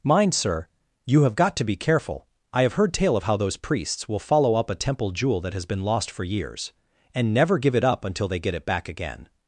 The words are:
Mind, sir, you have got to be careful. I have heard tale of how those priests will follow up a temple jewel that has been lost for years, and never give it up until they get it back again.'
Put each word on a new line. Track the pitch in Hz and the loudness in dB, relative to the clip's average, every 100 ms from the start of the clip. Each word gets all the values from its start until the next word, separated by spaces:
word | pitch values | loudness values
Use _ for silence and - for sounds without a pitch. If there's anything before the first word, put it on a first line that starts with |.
Mind, | 139 170 202 | 2 2 2
sir, | - 104 80 - _ _ _ - | 0 -2 -4 -6 _ _ _ 2
you | 147 | 4
have | 139 107 | 4 2
got | 190 - | 0 0
to | |
be | 110 95 | -4 -2
careful. | - 160 - 71 _ _ _ | 0 0 0 -10 _ _ _
I | 123 | 0
have | 127 | 0
heard | - 208 | 2 0
tale | - 185 | 2 2
of | 110 | 2
how | - 104 | 2 0
those | 98 - | 0 -4
priests | - 135 73 - - | -4 -4 -2 -8 -6
will | 104 | -6
follow | - 151 131 | 2 4 4
up | 110 113 | 2 0
a | |
temple | 95 - 135 104 | -4 -4 -2 -4
jewel | 90 135 95 | -2 -2 -2
that | 90 | -2
has | 95 | -6
been | 87 98 | -4 -4
lost | 98 110 - | -2 -2 -4
for | - | -8
years, | 92 104 69 57 - _ _ _ _ | -4 -4 -4 -8 -12 _ _ _ _
and | 131 113 | -2 2
never | 110 165 175 | 4 4 4
give | 139 | 2
it | 123 | 4
up | 127 117 | 2 0
until | 98 87 98 | -4 -4 -2
they | 90 | -2
get | 95 | -2
it | 85 | -4
back | - 90 - | -4 -4 -6
again.' | 82 82 57 - _ | -10 -10 -10 -18 _